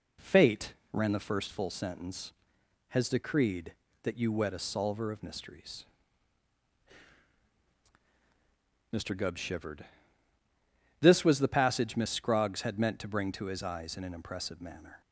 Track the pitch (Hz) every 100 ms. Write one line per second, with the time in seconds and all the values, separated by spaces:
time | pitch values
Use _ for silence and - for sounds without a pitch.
0 | _ - - 190 143 104 - - _ -
1 | 107 101 - 101 - - 92 - 95 87
2 | 90 - - _ _ _ _ _ _ 127
3 | 120 123 - 156 113 90 82 - _ _
4 | - 113 117 107 101 90 - 107 104 104
5 | 110 107 85 - - 76 - - - _
6 | _ _ _ _ _ _ _ _ _ -
7 | - - _ _ _ _ _ _ _ _
8 | _ _ _ _ _ _ _ _ _ 110
9 | - 98 98 87 - 87 80 76 - -
10 | _ _ _ _ _ _ _ _ _ _
11 | 156 175 170 135 135 143 131 - 110 117
12 | 110 - - 110 107 95 120 101 113 90
13 | 104 104 98 - 98 92 95 85 82 -
14 | 92 85 - 92 - 80 87 80 80 -
15 | _